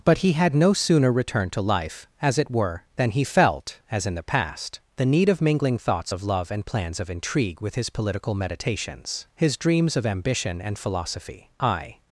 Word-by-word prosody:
But 165 -2 +6
he 190 -2 +4
had 175 0 +3
no 175 +7 +7
sooner 155 -9 +5
returned 120 -6 -1
to 110 - -2
life, 95 -6 -2
as 145 -1 +2
it 150 -4 +1
were, 95 -7 -1
than 125 -3 +1
he 140 +3 +1
felt, - - +3
as - - -2
in 95 - -3
the 85 - -8
past, - - -3 0.2
the 130 - 0
need 165 +10 +5
of 185 -5 +2
mingling 150 -5 +2
thoughts 95 -3 -2
of 95 0 -5
love 95 -3 -2
and 105 0 -5
plans 85 -3 -4
of 90 - -6
intrigue 90 - -2
with 105 +2 -6
his 115 -7 -2
political 105 0 -3
meditations, 90 -4 -5
his 155 -7 +2
dreams 165 -2 +2
of 125 -3 0
ambition 95 -3 -2
and 105 +1 -6
philosophy. 90 -5 -6
I - - -2
115 Hz, 195 wpm, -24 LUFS, 95-145 Hz, 0.2 s, no